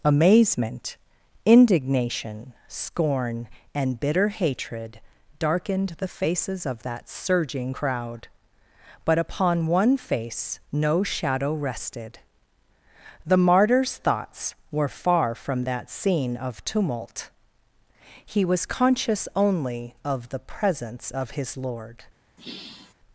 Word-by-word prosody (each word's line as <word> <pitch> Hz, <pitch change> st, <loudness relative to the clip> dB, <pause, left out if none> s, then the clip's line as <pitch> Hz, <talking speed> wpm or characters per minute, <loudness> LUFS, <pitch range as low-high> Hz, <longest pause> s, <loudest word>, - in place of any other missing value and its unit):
Amazement, 150 Hz, -, +4 dB, 0.5 s
indignation, 130 Hz, -, +5 dB
scorn, 125 Hz, -7 st, -2 dB, 0.3 s
and 130 Hz, -4 st, -1 dB
bitter 175 Hz, -, +2 dB
hatred 115 Hz, -, -4 dB, 0.4 s
darkened 180 Hz, +4 st, -1 dB
the 190 Hz, -, -3 dB
faces 180 Hz, +2 st, -2 dB
of 125 Hz, -5 st, -5 dB
that 120 Hz, -1 st, -8 dB
surging 140 Hz, -8 st, -2 dB
crowd; 120 Hz, -4 st, -4 dB, 0.8 s
but 160 Hz, 0 st, +4 dB
upon 170 Hz, -1 st, +1 dB
one 200 Hz, +11 st, +4 dB
face 115 Hz, -, -4 dB
no 150 Hz, +4 st, +1 dB
shadow 140 Hz, -6 st, -1 dB
rested. 125 Hz, -5 st, -6 dB, 1.1 s
The 185 Hz, +3 st, +5 dB
martyr's 210 Hz, +9 st, +5 dB
thoughts -, -, -2 dB, 0.2 s
were 150 Hz, -2 st, -1 dB
far 170 Hz, -10 st, +1 dB
from 125 Hz, 0 st, -4 dB
that 125 Hz, -1 st, -4 dB
scene 145 Hz, -11 st, -1 dB
of 125 Hz, -2 st, -8 dB
tumult; 165 Hz, -, -3 dB, 0.9 s
he 205 Hz, -2 st, 0 dB
was 180 Hz, -1 st, +1 dB
conscious 255 Hz, -5 st, +1 dB
only 130 Hz, -12 st, 0 dB
of 135 Hz, -4 st, -4 dB
the 130 Hz, +1 st, -7 dB
presence 130 Hz, -, -4 dB
of 130 Hz, -3 st, -5 dB
his 140 Hz, -3 st, -6 dB
Lord. 120 Hz, -3 st, -8 dB
145 Hz, 105 wpm, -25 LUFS, 125-185 Hz, 1.1 s, indignation